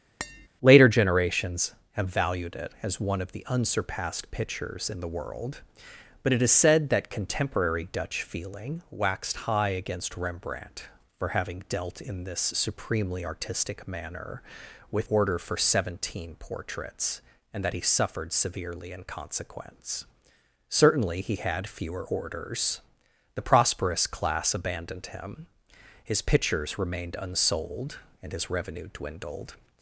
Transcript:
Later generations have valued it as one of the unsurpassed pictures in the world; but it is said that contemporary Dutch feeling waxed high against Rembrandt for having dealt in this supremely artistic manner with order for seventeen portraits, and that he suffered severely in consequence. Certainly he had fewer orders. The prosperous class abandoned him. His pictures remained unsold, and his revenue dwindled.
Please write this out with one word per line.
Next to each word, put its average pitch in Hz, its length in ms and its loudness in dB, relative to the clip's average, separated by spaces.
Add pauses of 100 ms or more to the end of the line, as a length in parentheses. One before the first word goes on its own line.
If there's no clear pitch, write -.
(600)
Later 131 260 12
generations 90 840 2 (180)
have - 200 -2
valued 90 420 -2
it - 180 -8 (100)
as 101 180 -4
one 98 220 0
of 92 100 -6
the - 160 -12
unsurpassed 107 800 -2
pictures - 600 -6
in 95 100 -6
the 87 80 -4
world; 82 540 -6 (600)
but 131 120 4
it 117 80 4
is 123 100 6
said 156 380 6
that 101 200 2
contemporary 92 800 0
Dutch - 360 -4
feeling 101 680 -8
waxed 98 460 -2
high 104 320 2
against 92 480 -4
Rembrandt 87 720 -6 (280)
for 90 120 -2
having 92 400 -2
dealt 90 320 -4
in 90 240 -6
this 90 160 -6
supremely 98 840 -2
artistic - 640 -6
manner 85 560 -8 (480)
with 104 180 0
order 98 300 4
for - 180 -4
seventeen 90 760 -2
portraits, - 840 -8 (320)
and 101 100 -4
that 87 120 -2
he 87 60 -4
suffered 87 520 -2
severely 90 580 -4
in 92 140 -12
consequence. - 1000 -10 (640)
Certainly 113 520 6
he 101 160 -2
had 92 320 -4
fewer 87 340 -8
orders. - 800 -6 (540)
The - 80 -6
prosperous 98 680 4
class 80 460 0
abandoned 87 520 -6
him. 104 400 -12 (560)
His - 180 -2
pictures - 580 0
remained 87 380 -2
unsold, 92 840 -2 (220)
and 78 120 -8
his - 180 -6
revenue 85 420 -4
dwindled. 78 640 -10 (260)